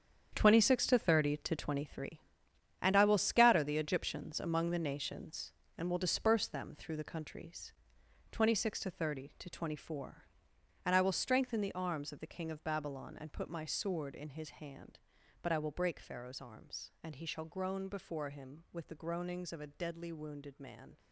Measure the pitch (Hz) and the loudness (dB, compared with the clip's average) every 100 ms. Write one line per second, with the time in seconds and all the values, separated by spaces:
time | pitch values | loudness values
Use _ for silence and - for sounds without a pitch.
0 | _ - _ - 214 226 - 254 - 240 | _ -20 _ 6 8 8 8 2 4 4
1 | - 160 147 147 - 160 - 143 143 - | 6 4 4 0 -2 -2 0 -2 -2 -6
2 | 135 - _ _ _ _ _ _ 185 196 | -8 -10 _ _ _ _ _ _ 4 6
3 | 208 208 - - 240 190 143 151 156 185 | 8 6 4 8 8 8 2 0 0 0
4 | - - 160 - 170 165 170 175 156 143 | 0 -6 -8 -4 0 2 2 0 0 -2
5 | - - 160 - - _ _ - 175 175 | -4 -6 -10 -10 -12 _ _ -6 -2 0
6 | 175 - 220 226 - 143 113 151 - 156 | 0 2 4 4 2 -6 -8 -10 -6 -6
7 | 151 165 151 - 165 - - - _ - | -4 -6 -6 -10 -12 -14 -16 -18 _ -20
8 | - - - - 220 220 220 - 190 - | -20 -20 -12 2 4 4 0 -2 -6 -2
9 | 156 139 139 - - - 160 151 - 151 | -2 -2 -8 -12 -14 -4 -4 -4 -4 -6
10 | 135 - - _ _ _ _ _ 180 185 | -6 -12 -20 _ _ _ _ _ 2 4
11 | 190 185 - 262 254 220 202 - 185 156 | 4 2 2 2 2 0 -2 -2 -2 -2
12 | 147 143 - - 160 151 - 156 147 135 | -4 -8 -12 -6 -6 -4 -2 -2 -2 -6
13 | 127 - 151 - - 160 156 - 202 170 | -10 -10 -8 -6 -4 -4 -4 -4 -2 -2
14 | 139 143 151 139 156 - 147 139 - - | -4 -8 -10 -8 -10 -10 -12 -12 -16 -20
15 | _ _ _ _ 170 160 151 147 180 - | _ _ _ _ -2 0 0 0 0 -2
16 | - 131 123 127 123 110 - - - _ | -10 -10 -8 -10 -12 -14 -14 -14 -14 _
17 | 160 135 160 - 160 185 185 190 190 190 | -12 -8 -6 -6 -6 -4 -2 -2 -4 -6
18 | - 160 143 143 131 156 - 170 - 160 | -6 -4 -4 -6 -12 -14 -10 -10 -8 -8
19 | 165 170 175 180 175 156 147 - 170 165 | -4 -2 -2 -4 -6 -8 -10 -4 -4 -4
20 | 170 160 151 143 143 131 131 113 131 139 | -6 -6 -6 -6 -10 -12 -12 -12 -16 -20
21 | _ | _